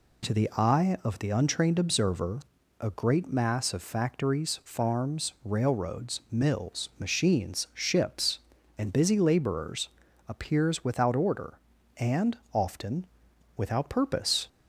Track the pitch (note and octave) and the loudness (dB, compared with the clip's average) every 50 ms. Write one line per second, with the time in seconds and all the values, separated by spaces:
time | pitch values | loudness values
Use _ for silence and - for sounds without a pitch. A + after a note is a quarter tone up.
0 | _ _ _ _ - - A2 G#2+ G#2+ - - - A2 A#2 C3 D3+ F3+ F#3+ F#3 - | _ _ _ _ -4 0 2 2 2 2 2 2 4 4 4 4 4 2 0 0
1 | - A#2+ - - - G2+ G#2 A#2 C#3+ D3 - - E3 E3 E3+ F3 F3 E3+ - - | -2 -6 -4 -4 -4 0 2 2 2 2 2 2 2 2 2 2 0 0 2 2
2 | G#2+ F#2+ F2+ F2+ F2 F2 G2+ C#3 - _ _ _ _ _ _ _ A2+ A2 - - | 2 2 2 0 -2 -4 -4 -6 -10 _ _ _ _ _ _ _ -6 -6 -4 0
3 | - A#2 C3+ E3+ F3+ - C3 C3 A#2 A#2 A#2 B2+ - - - F2+ - - - A2+ | 0 2 2 2 0 0 -2 0 0 0 0 0 -2 -4 -6 -6 -8 -6 -2 -2
4 | A#2 B2 - - C#3 C#3 C#3 C#3+ D#3 - - - _ - - - A#2 A#2 A#2 A#2+ | -2 -2 -2 -2 -2 0 0 0 -2 -4 -6 -8 _ -10 -4 -2 0 0 0 0
5 | B2+ C#3 D3+ D#3+ - - - _ - F#2+ G#2 G#2+ B2 C#3 C3+ G#2 F2 F2+ - - | -2 -2 -4 -4 -6 -8 -10 _ -6 -2 0 2 2 2 2 0 -2 -4 -6 -8
6 | B2 A#2+ - - _ _ A2+ A2+ C3+ D3+ C3 - F#2 - - - - - _ - | -8 -10 -10 -10 _ _ -2 0 2 2 0 0 -4 -8 -8 -10 -10 -10 _ -10
7 | G#2 - - - D#3 F3+ F#3 B2+ F#2 C2 - - - - _ - - - - F#3 | -6 -4 -2 2 2 4 4 2 0 -4 -6 -6 -8 -8 _ -6 -4 0 2 2
8 | C3+ - - - - - - - _ _ - _ _ _ _ - G#2+ G2+ - C3 | 2 0 -4 -2 -2 -2 -2 -4 _ _ -20 _ _ _ _ -6 -6 0 2 2
9 | D#3+ F#3 A3 G#3 F3+ D#3 D#3+ F3+ C#3+ G#2+ E2+ D#2+ D#2 D#2+ - - - - _ _ | 4 4 4 4 4 4 4 4 2 0 -2 -2 -4 -6 -6 -8 -8 -10 _ _
10 | - _ _ _ _ - - _ - - D3+ D3+ D#3 E3 D#3+ - - C3+ - - | -20 _ _ _ _ -12 -10 _ -4 0 2 2 2 2 0 -2 -4 -4 0 2
11 | B2 B2 A#2+ C3 F3 G3+ D3 - - - - _ _ _ _ _ _ _ _ - | 2 4 4 2 0 0 -2 -4 -6 -12 -14 _ _ _ _ _ _ _ _ -4
12 | A#2+ A#2+ B2+ D#3+ G#3 A#3 A#3 - _ _ - A2 F#2+ F2+ - - - G2 B2+ F3 | -2 0 2 2 2 0 -2 -4 _ _ 0 0 0 0 -4 -8 -6 -6 -6 -6
13 | F#3 _ _ _ _ _ _ _ _ _ _ - - - A2+ B2 C#3+ - - B3 | -6 _ _ _ _ _ _ _ _ _ _ -6 -4 0 0 -2 -2 -2 0 -2
14 | C#4 C4+ - - G2+ - - - - - _ _ _ | 0 0 -2 -4 -2 -2 -2 -2 -2 -8 _ _ _